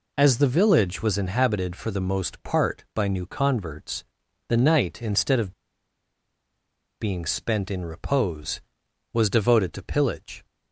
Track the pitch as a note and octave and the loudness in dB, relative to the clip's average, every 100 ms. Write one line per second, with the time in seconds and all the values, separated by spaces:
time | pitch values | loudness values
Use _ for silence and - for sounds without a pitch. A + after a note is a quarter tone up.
0 | _ - C#3+ A#2+ C3+ C3+ G#3+ D3 F#2 - | _ 2 2 4 2 4 4 4 4 0
1 | A2 F#2+ F#2 G#2+ B2+ G2+ F#2 F2 A2+ G2 | -2 0 -2 0 0 0 -4 -4 -4 -2
2 | F#2 F#2+ F#2 - - D#3+ G#2+ - _ - | 0 -2 -4 -10 -4 0 0 -4 _ -4
3 | G2+ F#2+ F2+ - C#3 B2+ E2+ D2+ - - | -2 -2 -4 -2 0 0 -4 -10 -10 -12
4 | _ _ _ _ _ A#2 C3+ D#3 F#2 - | _ _ _ _ _ 2 4 2 0 -4
5 | A2+ G2 - C3 G2 - _ _ _ _ | -4 -2 0 0 0 -8 _ _ _ _
6 | _ _ _ _ _ _ _ _ _ _ | _ _ _ _ _ _ _ _ _ _
7 | G#2+ F2+ E2 - - G#2+ F#2+ F#2+ E2+ D#2+ | -4 -2 -4 -6 -2 -2 -2 -4 -6 -8
8 | - C#3 G2+ D2+ D2 - _ _ _ _ | -2 0 0 -4 -10 -12 _ _ _ _
9 | _ A#2 G#2+ A2+ G#2 A#2 F#2 - - C#3+ | _ 0 2 2 4 4 2 -4 -4 0
10 | C#3 D2+ - - _ _ _ | 0 -2 -12 -20 _ _ _